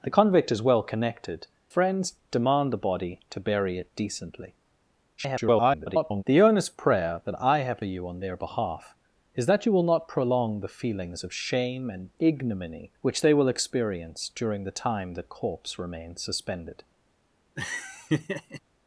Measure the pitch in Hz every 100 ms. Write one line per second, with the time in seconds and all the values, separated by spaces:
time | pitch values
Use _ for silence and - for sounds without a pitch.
0 | - - 214 185 - 110 120 117 - 110
1 | 117 113 - 82 - _ _ 175 185 190
2 | 185 - _ 120 120 143 143 107 98 90
3 | 90 90 _ - 101 104 95 90 90 -
4 | 104 - 85 - - _ _ _ _ _
5 | _ - 135 131 117 113 120 143 - 175
6 | 151 208 95 143 214 214 - - 147 107
7 | 82 85 - - 127 147 127 120 101 92
8 | 90 87 95 90 85 - 98 76 - _
9 | _ _ _ - 120 202 233 190 170 165
10 | - - 123 123 117 104 98 - 123 101
11 | 87 - 90 - - 127 123 127 127 95
12 | 92 _ 160 143 127 95 85 80 - _
13 | 131 - 156 147 131 123 - 131 110 90
14 | 82 - - - 113 101 98 - 127 107
15 | 92 87 - - 113 82 - - 87 82
16 | 82 85 - 87 - 92 80 - - _
17 | _ _ _ _ _ - - 960 762 762
18 | - - - 196 _ - _ _